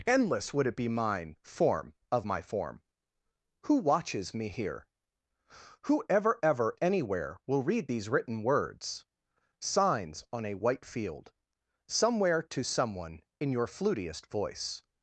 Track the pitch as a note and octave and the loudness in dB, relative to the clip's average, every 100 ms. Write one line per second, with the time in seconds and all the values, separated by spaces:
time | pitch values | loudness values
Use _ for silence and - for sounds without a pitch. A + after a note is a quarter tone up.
0 | - C4 A3 A2+ - C#3+ B2+ G#2+ A#2 A2+ | 4 4 4 0 0 0 0 0 -2 0
1 | A2 G2 D#2+ - - - D#3+ E2+ - _ | 0 -2 -6 -14 -20 2 2 2 -4 _
2 | _ B2 G#2+ F#2 - G#2 D#2 A#1+ _ _ | _ -2 0 -4 -2 -4 -4 -8 _ _
3 | _ _ _ _ _ _ - D4 D#3 D#3+ | _ _ _ _ _ _ 2 4 4 2
4 | - A#2 F#2 A2+ G#2+ F2+ F#2+ C2 _ _ | 2 -6 -4 -6 -6 -4 -4 -4 _ _
5 | _ _ _ _ _ - - - - D4+ | _ _ _ _ _ -20 -20 -10 0 0
6 | - G3 G#3+ - D#3 B2+ A2 - F3 G3 | 4 4 4 4 2 4 0 2 0 2
7 | A#2 F#2 C#2+ F2 - C#3 C3 A#3 C#3+ A#2+ | 0 -2 -4 -8 -2 0 2 -2 -2 -4
8 | G2+ C#3+ - A2 G#2+ C#3 D2+ G1+ - - | 0 -2 -2 -2 2 2 0 -6 -12 -12
9 | _ _ _ _ _ _ - G3 G3 C3 | _ _ _ _ _ _ -2 2 4 2
10 | E2 D#2 - A#2 G#2+ G2 A2+ C3+ - B2 | -4 -12 -10 -6 -6 0 0 0 -6 -4
11 | G2+ C#2+ - _ _ _ _ _ _ - | -4 -6 -14 _ _ _ _ _ _ 0
12 | A3 A#3 F#3 E3 D#3 - A#2+ - A#2+ F#2+ | 2 4 2 2 -2 -4 -2 0 -2 -2
13 | E2 E2 _ _ C#3+ B2 A#2 - G3+ C#3 | -10 -12 _ _ -2 0 -2 0 -2 0
14 | E2+ D#2 - G#2+ D#2+ - - - _ _ | -4 -8 -6 -4 -2 -4 -10 -10 _ _